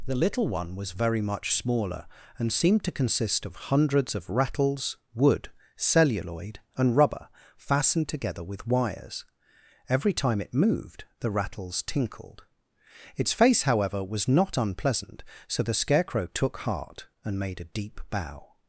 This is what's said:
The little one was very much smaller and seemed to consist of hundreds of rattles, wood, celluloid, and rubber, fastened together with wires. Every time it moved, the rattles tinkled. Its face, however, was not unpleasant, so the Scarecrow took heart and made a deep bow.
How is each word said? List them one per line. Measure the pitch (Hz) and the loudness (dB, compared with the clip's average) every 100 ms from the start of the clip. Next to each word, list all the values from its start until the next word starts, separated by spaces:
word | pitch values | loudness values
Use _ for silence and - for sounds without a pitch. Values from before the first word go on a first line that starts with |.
| 131 | 0
The | |
little | 127 180 247 175 | 2 2 2 0
one | 90 85 | 0 -4
was | 95 98 | -6 -8
very | 95 117 113 | 0 0 2
much | 104 101 - | 0 -2 -2
smaller | - 120 120 98 85 - - - - | -2 0 0 -2 -6 -10 -20 -20 -2
and | 117 | -2
seemed | - 175 214 | 2 4 4
to | - | 2
consist | - 127 - 110 - | 0 0 0 0 -2
of | 92 - - | -6 -12 0
hundreds | 139 151 139 131 | 2 4 2 2
of | 98 - | -6 -2
rattles, | 107 131 - 139 139 - - _ | -2 0 0 0 0 -6 -10 _
wood, | 110 139 98 - - _ | 4 4 4 -2 -20 _
celluloid, | - - 165 156 104 85 82 95 - _ | -6 2 4 4 2 -4 -8 -10 -12 _
and | - 127 120 | 0 2 6
rubber, | 147 - - - - | 4 2 -12 -20 -20
fastened | _ - 139 - 165 156 | _ -2 0 2 0 -2
together | 143 101 87 | -4 -4 -6
with | 90 98 110 | -8 -8 0
wires. | 127 117 73 - - - _ _ _ _ _ - | 0 0 -4 -12 -14 -16 _ _ _ _ _ 0
Every | 131 202 | 2 2
time | 180 131 104 | 0 0 0
it | - | 0
moved, | 123 214 120 - - - _ | 2 2 2 -4 -16 -20 _
the | 113 | -2
rattles | 104 98 - 92 - | -2 -2 -6 -8 -8
tinkled. | - 143 120 - - - _ _ _ _ _ - - | -4 -2 -2 -6 -16 -18 _ _ _ _ _ -20 -12
Its | - - | -4 -2
face, | - 247 240 | 4 6 6
however, | 139 113 98 101 | 2 2 2 -2
was | 95 107 - | -4 -2 2
not | 143 190 - | 4 4 0
unpleasant, | 107 90 139 117 - - - - - | -2 0 -2 -2 -8 -16 -18 -20 -8
so | - | -4
the | 110 | -2
Scarecrow | 110 - 147 180 113 90 | -2 2 2 2 -4 -4
took | - 131 - | -2 -2 -2
heart | - 85 - - - _ | -4 -4 -6 -16 -20 _
and | 110 98 | -6 -4
made | 98 90 | -4 -6
a | 82 | -8
deep | - 104 - - | -8 -8 -10 -6
bow. | 101 78 69 - _ | -4 -6 -10 -18 _